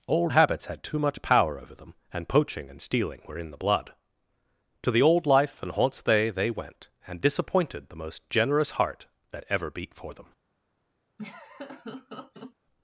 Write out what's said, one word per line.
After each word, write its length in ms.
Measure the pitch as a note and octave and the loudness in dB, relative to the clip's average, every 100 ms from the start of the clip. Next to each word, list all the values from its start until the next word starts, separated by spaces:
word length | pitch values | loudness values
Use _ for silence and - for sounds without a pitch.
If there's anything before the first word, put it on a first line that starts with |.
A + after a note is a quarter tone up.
| - | 0
Old 260 | D#3+ E3+ | 0 4
habits 360 | C3+ D3+ - - | 6 6 2 -4
had 160 | D2+ | -10
too 160 | - D3+ | -6 -2
much 240 | D3 - | -2 -2
power 360 | - B2 E2 C#2 | 4 6 6 -2
over 160 | B1 | -12
them, 200 | - - - _ | -18 -20 -20 _
and 160 | F2+ E2+ | -8 2
poaching 400 | C#3 D3 - C#2 | 2 2 -6 -12
and 120 | C#2+ | -12
stealing 400 | - B2 F2+ C2+ - | -2 -2 -2 -6 -10
were 120 | D#2 | -10
in 120 | E2 | -10
the 60 | D2 | -4
blood. 360 | F#2+ F#2+ C2+ - _ _ _ _ _ _ _ _ | 2 2 0 -20 _ _ _ _ _ _ _ _
To 80 | - | 0
the 120 | A2+ | 4
old 240 | D3 E3+ D3 | 4 4 4
life 360 | C3+ C#3+ - | 4 4 -6
and 80 | F#2 | -8
haunts 300 | G2 A#2+ - | 0 0 0
they 280 | - G#2+ A2 | 2 2 2
they 220 | F#2 A2 | 0 -2
went, 380 | G#2 D2+ - - _ - | -4 -10 -16 -20 _ -12
and 140 | F2+ | -2
disappointed 680 | D3 - - F#3 F3 - C#2 | 0 0 0 -2 -2 -8 -12
the 80 | E2 | -10
most 320 | D#2+ - _ | -10 -10 _
generous 420 | A2 A#2+ D3 D3+ | 0 2 2 0
heart 360 | - E2+ - - _ _ | 0 0 -2 -20 _ _
that 140 | D#2 - | -14 -4
ever 220 | G2 E2 | -4 -4
beat 220 | F2 F2 | -8 -12
for 200 | - D#2+ | -12 -16
them. 140 | - - _ _ _ _ _ _ _ _ _ G#3+ - - - C#4 - A3+ C4 _ - C4 - C4 _ _ _ | -16 -20 _ _ _ _ _ _ _ _ _ -16 -16 -20 -16 -16 -14 -14 -14 _ -16 -16 -18 -20 _ _ _